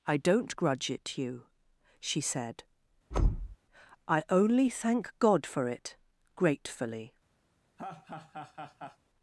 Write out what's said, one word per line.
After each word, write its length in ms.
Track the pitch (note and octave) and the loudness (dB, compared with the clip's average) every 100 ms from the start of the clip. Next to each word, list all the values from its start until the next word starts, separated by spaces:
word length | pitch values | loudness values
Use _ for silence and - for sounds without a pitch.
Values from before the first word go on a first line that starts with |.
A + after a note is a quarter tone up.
"I 120 | - D3 | 0 2
don't 400 | F3+ G#3+ - | 4 2 0
grudge 360 | - E3 C3 - | -2 0 0 -4
it 260 | C3 - - | -6 -8 -6
you," 300 | B2+ B2 - _ _ _ _ _ | -6 -8 -14 _ _ _ _ _
she 200 | - D#3 | -4 -4
said, 420 | - C#3 A#2 - - _ _ _ _ - - - - - _ - - - - | -2 -4 -6 -10 -20 _ _ _ _ 2 4 2 -10 -14 _ -20 -20 -20 0
"I 160 | D#3 - | 0 4
only 400 | F#3 G#3+ B3 C4+ | 4 4 4 2
thank 440 | - A#3 A#3+ G3 _ | 0 -2 -2 -4 _
God 280 | A3 F3+ - | 4 4 0
for 220 | - B2 | -4 -4
it 280 | A#2+ - - _ _ _ - | -6 -12 -16 _ _ _ 0
gratefully." 800 | F3 C#3+ - - A#2 A2+ A2 _ _ _ _ _ _ _ F#3+ F3+ - D#3+ - D#3 C#3+ - D3+ _ C#3 _ _ _ | 2 2 -6 -8 -8 -8 -14 _ _ _ _ _ _ _ -14 -14 -16 -16 -14 -16 -16 -16 -18 _ -18 _ _ _